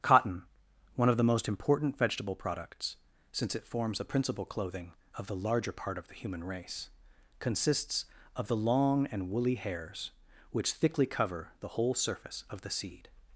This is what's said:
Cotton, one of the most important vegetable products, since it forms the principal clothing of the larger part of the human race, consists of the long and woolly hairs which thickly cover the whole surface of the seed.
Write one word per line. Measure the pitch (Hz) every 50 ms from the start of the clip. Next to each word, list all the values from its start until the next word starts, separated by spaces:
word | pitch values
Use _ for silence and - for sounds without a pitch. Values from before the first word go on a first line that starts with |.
Cotton, | - - 135 123 - 107 90 90 - - _ - _ _ _ _ - - -
one | - 120 123
of | 120
the | 113 117
most | 117 117 113 - -
important | 104 - - - 147 147 151 143 139
vegetable | - 123 107 - - 107 98 95
products, | - - 101 87 - 78 - - _ - - - - _ _ _ _ _ _ -
since | - 127 107 -
it | 117 -
forms | - - 117 117 110 104
the | - 104
principal | - - 135 131 - 110 101 95
clothing | - - 117 101 90 90 87 87 90 - _ _ _ -
of | - 98
the | - 104
larger | 92 95 107 117 120 104 107
part | 87 - - 98 95
of | 87 -
the | - -
human | - - 107 92 82
race, | 85 92 92 92 87 - - - - - - - - - - _ - _ _ -
consists | - 123 107 - - 151 143 - - - - - - - - - - - -
of | - 107
the | - 120
long | 107 110 113 120 135 139 139 139 139 139
and | 139 - 101 92 90
woolly | 98 117 123 123 127
hairs | 110 - 104 90 85 82 - - - - - - - - - - - - -
which | - 117 98 -
thickly | - - - 156 - - 135
cover | - - - 113 95 90 82 80 - - -
the | - 90
whole | - - 117 123 123
surface | - - - 98 - - - - - - -
of | - 95
the | - 95
seed. | - - - 92 90 - - - - - - - -